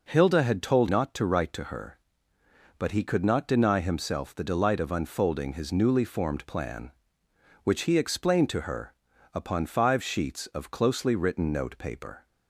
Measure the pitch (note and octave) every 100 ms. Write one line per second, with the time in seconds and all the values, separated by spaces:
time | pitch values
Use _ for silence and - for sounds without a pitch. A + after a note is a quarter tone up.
0 | - D3+ F3+ E3+ B2 G2 - C3 A2+ G2+
1 | C3+ - G2+ F2+ E2 - D2 B1 - -
2 | _ _ _ _ _ _ - _ F2 G2
3 | G2+ G2+ G2 B2 - B2 A2+ G2 F2 E2
4 | - D#2 C#2 - E2+ F2 G2+ G2+ D#2 F2
5 | D#2 - F#2+ D2 C#2 D2 D2 F#2 A#2 B2+
6 | A2+ - E2 D2 - F2+ B1+ A1+ B1+ _
7 | _ _ _ _ _ _ - G3 - E3+
8 | D3 - F3 F3+ D3 F2+ D2 B1 A#1 _
9 | _ _ _ F2+ - F2+ D#2+ - A#2+ C3
10 | - - C#2 - - D#2 - - A#2 B2+
11 | C3 A2 F2+ E2+ D#2+ D2 B1+ - - A1+
12 | - - _ _